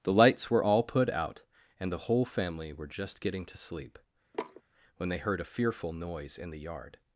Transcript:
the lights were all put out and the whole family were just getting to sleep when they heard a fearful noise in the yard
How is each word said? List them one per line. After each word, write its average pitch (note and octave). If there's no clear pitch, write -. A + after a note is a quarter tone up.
the F#2+
lights A2+
were A#2
all G#2
put B2+
out -
and F#2
the E2+
whole A#2+
family D#2+
were D2+
just -
getting F#2
to -
sleep -
when F2+
they F2
heard F#2+
a E2
fearful A2
noise E2
in F2
the D#2+
yard C#2+